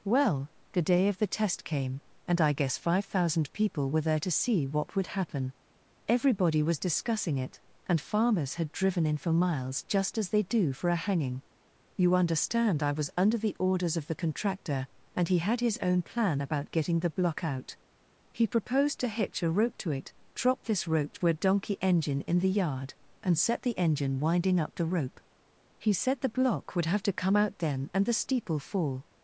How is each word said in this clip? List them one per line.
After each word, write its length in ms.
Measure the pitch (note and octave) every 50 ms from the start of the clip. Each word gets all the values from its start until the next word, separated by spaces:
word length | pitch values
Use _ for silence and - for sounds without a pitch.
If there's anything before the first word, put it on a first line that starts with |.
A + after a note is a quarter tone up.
| _
"Well 460 | G3 A3 C#4 C#4+ G#3+ D3 C3+ C#3 - - - - _
the 100 | - F#3
day 280 | D#3 - F3+ F3+ F#3+
of 100 | G3+ F#3+
the 100 | - A3
test 380 | - - - G#3+ F#3 - - -
came, 340 | - D#3 C#3 C3+ C3 C3 C#3 _ - - - _
and 140 | - F3 E3+
I 140 | E3 D3 C#3+
guess 240 | - C#3+ C3+ -
five 260 | - - E3+ F3 F#3+ G3+
thousand 480 | - - F#3+ F3 E3 - E3 D3+ -
people 380 | - - G#3+ G3+ - D3+ C#3 C3+
were 140 | D3 D#3+ D3+
there 160 | D#3+ D#3 D3+
to 120 | - F#3
see 340 | - - - B3+ A#3 F3 C#3
what 300 | C3+ D3 D3+ - - -
would 120 | G3 F#3
happen. 440 | - - G3 F3+ - - C#3 C3 C3 - _ _ _ _ _ _ _ _ _ _
Everybody 540 | - B3 A#3+ - C#4 A3 - F#3+ E3+ D#3 D3+
was 180 | D3+ D#3+ E3+ -
discussing 560 | - F3 - - - - A3+ G#3+ - E3+ C#3+
it, 240 | C3 B2+ B2 - - _ _ - _ _
and 140 | - F3 D3+
farmers 540 | - - - G#3 A#3 A#3+ A3 F3 C#3+ C3 -
had 180 | - E3 D3+
driven 340 | - - F#3+ F#3+ F3+ F3+ D#3+
in 120 | D3+ D3+
for 160 | D3 - E3+ D#3+
miles 500 | E3 F3+ F3+ D#3+ C3+ B2+ B2+ C3+ - -
just 340 | - - G3 F#3+ - -
as 120 | A#3 G#3 -
they 120 | - G#3+
do 300 | G3 - - A3+ F#3 C#3+
for 160 | C3 - -
a 80 | F3 F3
hanging. 460 | E3 - G#3 F#3+ E3+ C#3+ B2+ B2+ C3 _ _ _ _ _ _ _ _ _ _ _
You 180 | - F3+ F3 F3+
understand 680 | F3+ F3+ E3 E3 D#3 - - - A#3 A#3 A3 F3 C#3+
I 120 | D3+ C#3+ D3
was 160 | D#3 D3 C#3+ _
under 180 | - F#3+ G#3 A#3
the 220 | A3 G#3+ G#3+ - -
orders 380 | F#3 F#3 F#3 F3+ F3+ E3+ D#3+
of 100 | E3+ D3
the 80 | - D#3
contractor, 720 | - - D#3+ D3 - - G#3 F#3+ - _ E3 C#3+ C3 C3 - - - - _ _
and 140 | F#3+ F3
he 120 | F3 F#3 E3+
had 200 | D#3+ G3 A#3 A#3
his 180 | B3 A#3 G3+ -
own 200 | F#3+ F3+ F3+ F3+
plan 380 | F3 - - A#3 A3+ F#3 D3 C3+
about 320 | C#3+ - D#3+ C#3+ D3 -
getting 280 | - E3 D3 - E3+ E3+
the 100 | E3 E3+
block 340 | - - F3+ E3+ D#3 - -
out. 320 | D#3 C3+ C3 - - - _ _ _ _ _ _ _ _ _ _ _
He 160 | _ - A#3
proposed 520 | - - A#3 - - B3 C4+ C#4+ D4 - -
to 100 | - A3+
hitch 340 | G3+ A3+ G#3 - - - F3+
a 60 | E3
rope 260 | D#3+ F#3+ A3+ A#3+ -
to 140 | - - E3+
it, 220 | C#3+ C3+ - - - - - - _
drop 300 | - - B3 B3+ - _
this 240 | - G#3+ - -
rope 260 | E3 D#3+ D#3 C#3+ - -
to 120 | - -
a 60 | E3+ D#3+
donkey 440 | - - F#3+ G3 G3+ - - G3+ -
engine 400 | - F#3+ F3+ E3+ D3+ D3+ C#3 C#3
in 180 | - - E3+ F3+
the 160 | F3+ F#3+ F#3
yard, 380 | G#3 F#3 D#3 C3+ C3 C3+ C3 - _ - - - _
and 160 | - F#3+ E3+
set 260 | - - - - - -
the 140 | B3 A#3
engine 400 | - F3+ D#3+ D3+ C#3+ C#3 C3+ C3+ C3
winding 400 | D3 D#3+ E3+ F3+ E3+ F#3+ F3+ F3
up 160 | D#3 - _
the 100 | - E3+
rope. 340 | D#3+ F#3 F3 C#3 B2+ _ - _ _ _ _ _ _ _ _ _ _ _
He 140 | _ - A3
said 300 | G3 - - B3+ C4+ -
the 80 | - B3
block 440 | - B3+ C4 C4 F#3 D3 - - -
would 120 | F3 D#3+
have 160 | D#3+ F3+ G#3
to 100 | - G#3
come 240 | - - F3+ F#3 G3+
out 220 | G#3 G#3 G#3 -
then 320 | - E3+ D3+ C#3 C3 C3+ - -
and 120 | F#3+ G3
the 80 | A#3 A3+
steeple 460 | - - - C4 B3 - - D#3+ D3
fall. 460 | - - - F#3+ E3+ C#3 C3 C3 - _ _ _